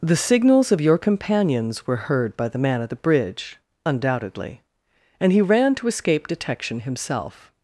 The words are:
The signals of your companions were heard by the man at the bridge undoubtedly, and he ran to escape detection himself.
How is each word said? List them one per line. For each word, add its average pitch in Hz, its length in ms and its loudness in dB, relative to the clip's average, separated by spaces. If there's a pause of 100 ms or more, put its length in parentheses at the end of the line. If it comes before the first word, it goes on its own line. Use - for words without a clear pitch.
The 165 120 2
signals 254 560 4
of 175 100 2
your 156 160 4
companions 175 880 0
were 127 100 -2
heard 120 400 -2
by 117 140 -4
the - 80 -8
man 131 240 -2
at 117 80 -8
the 123 80 -8
bridge 123 640 -2 (260)
undoubtedly, 123 760 -4 (580)
and 185 100 4
he 202 120 4
ran 233 320 4
to 240 140 -4
escape 160 380 -2
detection 123 540 -8
himself. 123 720 -8 (120)